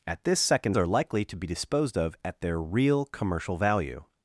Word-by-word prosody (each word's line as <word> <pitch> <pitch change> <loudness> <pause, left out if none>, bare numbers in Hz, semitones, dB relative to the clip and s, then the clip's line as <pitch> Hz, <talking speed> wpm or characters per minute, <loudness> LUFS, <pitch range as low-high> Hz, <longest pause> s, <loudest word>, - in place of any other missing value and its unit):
At 85 +1 -6
this 180 +1 +3
second 100 -4 +3
are 90 - +3
likely 105 +3 +1
to 100 - -13
be 90 +1 -8
disposed 130 - -2
of 80 -1 -1
at - - -8
their 85 -1 -2
real 135 - +2
commercial 95 -8 -4
value. 105 -5 0
100 Hz, 200 wpm, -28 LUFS, 85-125 Hz, -, this